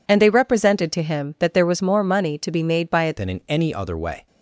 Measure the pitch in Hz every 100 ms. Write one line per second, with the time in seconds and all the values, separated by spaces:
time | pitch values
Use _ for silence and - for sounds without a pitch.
0 | - 208 214 226 262 226 202 202 165 -
1 | 160 151 143 151 170 185 175 175 185 208
2 | 190 196 175 151 - 165 160 165 165 170
3 | 160 156 92 92 - 151 160 98 92 82
4 | 82 76 _ _